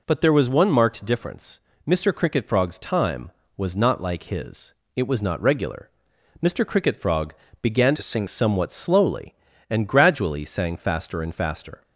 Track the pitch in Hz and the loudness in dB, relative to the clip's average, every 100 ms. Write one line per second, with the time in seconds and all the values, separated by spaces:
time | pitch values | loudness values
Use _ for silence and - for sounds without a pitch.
0 | - 151 165 147 123 135 202 131 113 - | -2 2 4 4 4 4 4 4 4 0
1 | 104 120 - - - - _ _ - 180 | -4 -4 -4 -14 -16 -20 _ _ -2 0
2 | 202 - 165 139 - 104 90 - - 180 | 0 0 0 0 0 0 0 -4 -2 0
3 | 104 64 62 _ _ - 95 90 120 - | 0 -4 -10 _ _ -6 -4 2 2 2
4 | 90 87 - 87 65 50 - _ _ - | -2 -4 -6 -8 -8 -14 -20 _ _ -6
5 | 123 123 101 82 120 147 78 - - _ | -2 -2 -2 0 0 0 -4 -8 -18 _
6 | _ _ _ - 175 - 233 196 160 120 | _ _ _ -2 -2 0 0 0 0 0
7 | 98 80 78 - _ - 117 110 123 151 | 0 0 -2 -10 _ -4 -2 2 2 2
8 | - 117 98 - 110 98 85 - - 190 | -2 -4 -4 0 2 2 -2 -4 2 2
9 | 160 65 - _ _ _ _ 113 104 135 | 2 -2 -10 _ _ _ _ -4 2 6
10 | 165 151 90 73 73 - 87 87 - 82 | 4 4 -2 -2 -6 -4 -4 -2 -2 -4
11 | - 87 82 - 82 - - - _ | -4 -6 -6 -4 -4 -4 -14 -20 _